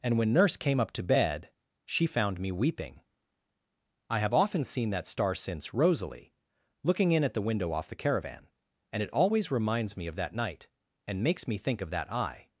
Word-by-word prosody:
And 120 -2 +2
when 115 -1 +3
nurse 185 0 +6
came 140 -3 +1
up 115 - 0
to - - -5
bed, 90 - +2 0.4
she 165 - +2
found 100 - -1
me 95 0 -3
weeping. 120 - -2 1.1
I 115 - +1
have 105 -1 0
often 190 -5 +4
seen 120 -3 -1
that 90 -4 -3
star - - 0
since, - - -3
Rosalie, - - +1 0.5
looking 180 +2 +3
in 160 -2 +4
at 140 - 0
the 110 - -1
window 105 -5 -1
off 80 0 -4
the - - -10
caravan; - - -2 0.4
and 105 - -2
it - - -6
always 205 -2 +3
reminds 110 -3 0
me 85 -3 -7
of 80 - -7
that - - -4
night, 110 - -5 0.4
and 100 0 -3
makes 170 +3 +1
me 110 -4 -1
think 110 +1 -3
of 90 -4 -6
that - - -4
Eye. - - -4
115 Hz, 200 wpm, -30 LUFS, 100-150 Hz, 1.1 s, nurse